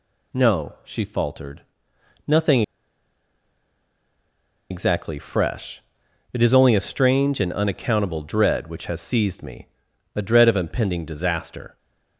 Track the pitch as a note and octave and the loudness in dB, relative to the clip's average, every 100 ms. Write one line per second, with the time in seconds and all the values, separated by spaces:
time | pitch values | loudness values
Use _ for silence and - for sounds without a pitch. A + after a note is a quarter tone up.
0 | _ _ _ B2+ B2 F2+ D2 - - - | _ _ _ 2 2 2 -4 -14 -10 -6
1 | G2+ - D2+ - C#2+ D2 _ _ _ _ | -4 -2 -4 -4 -12 -12 _ _ _ _
2 | _ _ - D#3 D#3+ C3 G#2+ _ _ _ | _ _ 0 2 4 2 0 _ _ _
3 | _ _ _ _ _ _ _ _ _ _ | _ _ _ _ _ _ _ _ _ _
4 | _ _ _ _ _ _ _ F2+ G#2 F2 | _ _ _ _ _ _ _ -4 -2 -2
5 | - C#2+ - A2 - - - - _ _ | -4 -10 -4 0 0 -2 -14 -18 _ _
6 | _ _ _ A#2 A#2 C3 C3 G#2 - - | _ _ _ 0 4 6 6 4 0 0
7 | B2+ C3+ C#3+ C#3 F2+ - G#2 F#2+ - A2 | 2 2 0 0 -2 0 -2 -2 -2 0
8 | G2 D#2+ D2+ A2 G2+ C2+ D#2 E2 - E2+ | 0 -4 -4 0 2 0 -6 -12 -8 -8
9 | - A#2+ G#2 - C#2 A#1+ - _ _ _ | -2 0 0 -4 -12 -14 -18 _ _ _
10 | _ G#2 G2 A#2 A#2 G2 E2 - G2+ F2 | _ -8 2 6 6 4 -2 -2 0 -2
11 | D#2 D2+ F2 E2+ - - G#1+ _ _ _ | -4 -4 -2 -2 -6 -14 -16 _ _ _
12 | _ | _